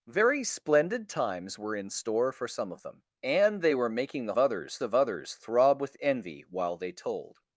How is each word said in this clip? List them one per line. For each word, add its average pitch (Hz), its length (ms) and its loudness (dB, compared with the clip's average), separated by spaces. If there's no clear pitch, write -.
Very 233 360 2
splendid 185 680 2
times 95 480 -4
were 107 180 -4
in 98 140 -6
store 117 420 0
for 127 160 -8
some 104 240 -6
of 82 120 -14
them, - 200 -14
and 196 380 2
they 165 140 4
were 120 140 2
making 123 360 -4
the 101 120 -4
others 113 440 0
of 110 120 -4
others 113 420 0
throb 131 440 2
with 139 220 -8
envy 90 480 -2
while 87 280 -2
they 90 140 -6
told. - 460 -8